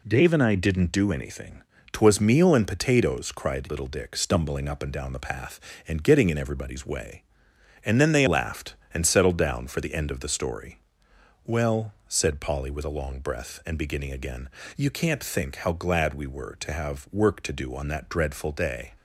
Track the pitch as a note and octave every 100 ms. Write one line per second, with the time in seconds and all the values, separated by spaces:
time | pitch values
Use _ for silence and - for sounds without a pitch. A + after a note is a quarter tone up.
0 | G#2 A2 F3 D#3+ A#2+ G2 G2 F#2 F2 G2
1 | G2+ C#2+ A1+ - - - _ _ - -
2 | G#2+ G2+ G#2+ C#3 F#3 C#3 F#2+ F#2+ - B2
3 | D#2 B1+ - - D2 C2+ B1+ D2 C2+ C#2
4 | - - - F#2 D2 C#2+ C#2+ D2 C#2 C2+
5 | C2+ C2 - - - - - - - D#2+
6 | D2 D3+ F#2+ D2+ C2+ C2+ C2+ B1+ - C#2
7 | G#1 - _ _ _ _ _ - - A#2
8 | D#3 D3+ C3 D2 A1 - - - _ -
9 | E2 G2+ F#2 F2 D#2 A#1+ B1 - D#2 D#2+
10 | D2 C2+ C#2 - C2 G#1+ - - _ _
11 | _ _ _ _ - A2+ A#2 A2 A2 _
12 | _ - E2 C#2+ - C#2+ C2+ C#2+ D2 D2
13 | C2+ C2+ C#2 B1 - - - D#2 D2 D2
14 | C#2 C2+ B1+ B1 B1 - - - C#3 -
15 | E3 C#3+ - - C#2 - F2+ E2+ F2 F2
16 | D#2 D2+ C#2 C2+ A1 - - D#2 D2 C#2+
17 | - G2+ G#2+ - - C#2 C2 C2 C#2+ D2+
18 | - F2 D2+ - D#2 D2+ D#2+ B1 - -